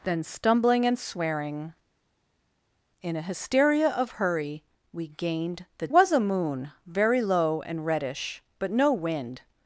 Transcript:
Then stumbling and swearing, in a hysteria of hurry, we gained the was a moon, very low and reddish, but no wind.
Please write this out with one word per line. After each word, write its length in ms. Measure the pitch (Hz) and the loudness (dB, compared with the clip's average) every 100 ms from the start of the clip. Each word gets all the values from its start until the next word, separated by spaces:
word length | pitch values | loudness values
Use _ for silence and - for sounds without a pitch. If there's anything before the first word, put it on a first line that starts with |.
Then 200 | 190 170 | -2 -4
stumbling 600 | 156 - 220 233 240 240 | -4 -2 2 4 4 2
and 120 | 247 247 | 2 -2
swearing, 760 | - 175 160 156 147 147 160 - _ _ _ _ _ _ _ _ _ _ _ _ | -6 -4 -2 -2 -4 -8 -10 -16 _ _ _ _ _ _ _ _ _ _ _ _
in 140 | 175 165 | -6 -4
a 60 | |
hysteria 680 | 165 180 - 262 294 294 311 | -6 -8 0 4 4 4 2
of 220 | - 247 | 2 -4
hurry, 520 | - 185 170 147 151 _ _ _ | 0 0 0 -4 -10 _ _ _
we 160 | 170 160 | -10 -10
gained 580 | 151 170 160 165 175 180 - | -4 -4 -2 -4 -6 -12 -10
the 100 | 156 | 4
was 260 | 311 381 | 4 6
a 80 | 294 | 4
moon, 500 | 202 190 165 135 139 _ | 2 0 -2 -4 -8 _
very 360 | 180 170 220 247 | -8 0 2 2
low 400 | 214 180 160 156 | 2 2 2 0
and 220 | - 165 | -4 -6
reddish, 580 | 156 156 135 143 - - _ _ | -2 -2 -2 -6 -10 -12 _ _
but 120 | 190 | -2
no 220 | 226 285 | 2 2
wind. 480 | 226 165 156 120 127 _ _ | 2 -2 -4 -6 -10 _ _